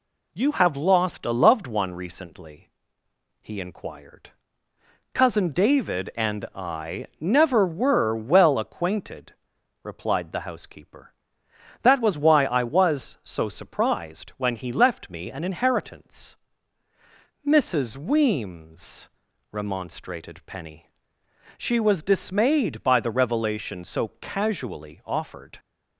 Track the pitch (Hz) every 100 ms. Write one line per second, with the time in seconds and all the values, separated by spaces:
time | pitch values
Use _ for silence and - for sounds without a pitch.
0 | _ _ _ 160 277 277 180 139 165 185
1 | 180 - 120 120 170 240 131 107 92 87
2 | 90 - 87 - 80 76 _ _ _ _
3 | _ _ _ _ - 104 90 - 87 73
4 | 71 - - _ _ _ _ _ _ _
5 | _ - 254 208 175 139 214 285 143 92
6 | 95 - 110 104 104 - 90 82 80 95
7 | - _ 160 262 311 247 185 165 262 214
8 | 110 113 110 180 170 127 107 - 175 208
9 | - 78 71 _ _ _ _ _ 104 -
10 | 113 95 82 90 92 82 - - 76 71
11 | 62 _ _ _ _ _ - - 240 269
12 | 226 151 156 151 139 123 120 156 185 143
13 | - - - - 110 - 101 - 247 185
14 | 82 80 - _ 127 120 127 127 247 -
15 | - 85 92 135 175 180 254 240 - -
16 | _ - - - _ _ _ _ _ _
17 | _ - _ _ 285 302 - 160 120 135
18 | 160 302 285 151 101 87 80 80 - -
19 | - _ _ _ _ 104 104 95 87 -
20 | - 87 87 82 - 95 80 78 _ _
21 | _ _ _ _ - - - 240 214 185
22 | - 196 - 196 247 311 202 113 135 123
23 | 113 110 120 117 113 107 - 92 87 139
24 | 113 _ - 196 214 185 117 80 76 82
25 | - 135 156 71 71 - _ _ _